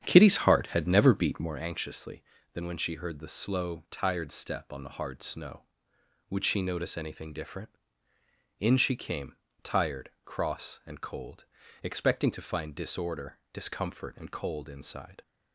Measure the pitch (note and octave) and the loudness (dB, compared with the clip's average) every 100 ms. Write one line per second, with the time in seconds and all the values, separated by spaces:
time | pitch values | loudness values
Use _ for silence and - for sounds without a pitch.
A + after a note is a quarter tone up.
0 | - F3+ G#2+ - - E2 - F2 E2 F#2+ | 0 4 6 6 6 4 4 -2 4 6
1 | C3 G#2 D#2 - E2 C#2+ E2 E2+ - - | 6 6 2 0 -4 -4 -4 -4 -4 -6
2 | - - _ - _ - F2 E2+ - D#2+ | -8 -12 _ -20 _ -6 -4 -2 -4 -2
3 | E2+ D2+ D#2 - - F#2+ F2 E2 - - | -4 -6 -6 -4 0 0 0 -4 -8 0
4 | F#2+ F2+ D#2 - - C#2 - C2+ C2+ - | 0 0 -2 -2 -2 -4 -6 -8 -8 -4
5 | D2 C2 - E2 D2 - _ _ _ _ | -4 -2 -4 -4 -8 -10 _ _ _ _
6 | _ _ _ G2 - G#2 F#2 F2 E2 - | _ _ _ 0 2 2 2 0 -2 -2
7 | D#2 - D#2 D2+ D#2 F#2+ G#2+ _ _ _ | -4 -6 -8 -6 -6 -8 -10 _ _ _
8 | _ _ _ _ _ _ G#2+ C3 - - | _ _ _ _ _ _ 6 6 6 2
9 | - D#2 C2+ - _ _ - G2+ E2 C2+ | 0 -4 -4 -12 _ _ 2 4 4 0
10 | - _ - - E2 D#2 - - - D2+ | -8 _ -8 0 0 0 -6 -10 -10 -10
11 | - C#2+ B1 F2 - _ - - F2+ - | -6 -6 -8 -12 -20 _ -20 -8 -6 2
12 | C3+ B2+ C#3 - - E2+ D#2 D2+ D#2+ - | 4 4 2 2 -4 -4 -2 -4 -4 -2
13 | F2 D#2+ C#2 - _ - - - F2 - | -2 -2 -6 -10 _ -6 -6 -2 -4 -4
14 | C2+ - D#2+ - F#2 D#2 D2+ C#2 C2+ - | -10 -8 -10 -4 -2 -4 -6 -8 -8 -8
15 | D2+ F#2 _ _ _ | -10 -16 _ _ _